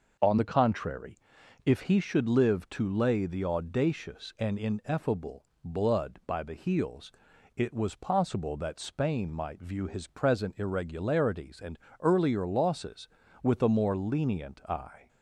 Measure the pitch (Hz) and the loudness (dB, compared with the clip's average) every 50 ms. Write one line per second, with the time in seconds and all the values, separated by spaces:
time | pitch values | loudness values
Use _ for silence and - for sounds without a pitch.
0 | _ _ _ _ - 101 104 110 110 - - 139 123 117 104 - - 80 67 64 | _ _ _ _ 4 4 4 4 2 2 2 4 4 4 2 0 -4 -6 -8 -8
1 | 64 76 - _ _ _ _ - - - - _ _ 139 127 - - - 190 202 | -12 -14 -16 _ _ _ _ -20 -20 -20 -20 _ _ 2 2 2 2 2 2 2
2 | - - - 160 120 113 117 131 127 113 104 90 - _ - - 110 98 95 107 | 2 2 0 0 2 4 4 4 6 4 4 2 -2 _ -4 -2 -2 0 2 2
3 | 117 127 120 107 98 87 87 95 95 90 85 85 85 82 85 123 139 165 156 - | 2 2 2 0 0 -2 -2 -2 -2 0 -2 -2 -4 -2 -2 0 0 0 0 -2
4 | - - - - - - - - 113 107 101 104 107 110 107 104 _ - 151 156 | -10 -14 -14 -14 -16 -18 -6 -4 -2 -2 -2 -2 -2 -2 -2 -4 _ -4 -4 -2
5 | - - 110 87 80 71 65 67 _ _ _ _ - 87 82 92 101 113 117 98 | 0 -2 -2 -2 -4 -10 -12 -14 _ _ _ _ -12 -6 -2 0 2 2 2 2
6 | 71 67 64 - _ - 90 82 78 76 82 - - 180 185 165 101 64 60 69 | 0 -4 -12 -14 _ -4 -4 -4 -4 -6 -10 -6 -2 0 0 0 0 -2 -6 -14
7 | - - _ _ _ _ _ _ _ _ _ - 113 - - 113 110 95 - _ | -20 -20 _ _ _ _ _ _ _ _ _ -4 -2 -2 0 -2 -2 -2 -2 _
8 | - - 185 196 180 - - 98 80 76 76 76 82 78 76 - - - _ - | -4 0 2 2 2 0 -2 -4 -4 -4 -4 -4 -6 -6 -6 -8 -14 -12 _ -2
9 | 135 156 156 127 98 80 78 80 78 73 76 - 90 90 98 98 95 92 - 95 | -2 0 0 -2 -2 -4 -4 -6 -6 -6 -8 -10 -10 -8 -6 -6 -6 -6 -6 -8
10 | 87 - _ - - 135 127 101 104 92 - - 101 98 92 92 90 82 80 82 | -10 -10 _ 0 2 2 2 2 0 -6 -4 -4 -4 -2 -2 -2 -2 -4 -6 -4
11 | 90 117 147 165 151 117 90 - 69 69 - - - 110 - - - - - _ | -2 0 2 2 2 2 0 -2 -8 -12 -14 -12 -12 -12 -12 -12 -16 -20 -16 _
12 | - 160 180 185 170 147 120 101 92 87 95 120 156 180 165 - - - 55 - | 2 2 4 4 4 2 2 2 0 0 0 2 2 0 0 -4 -8 -14 -14 -16
13 | - _ _ _ _ _ - - - 127 117 - 123 113 110 110 107 101 98 95 | -20 _ _ _ _ _ -18 0 2 2 4 6 6 6 6 6 4 2 2 0
14 | 95 107 135 156 156 135 104 85 71 69 71 - - - 87 73 65 - - - | 0 0 0 0 2 0 0 -2 -4 -10 -14 -16 -6 -4 -4 -4 -4 -12 -18 -20
15 | - _ _ _ | -20 _ _ _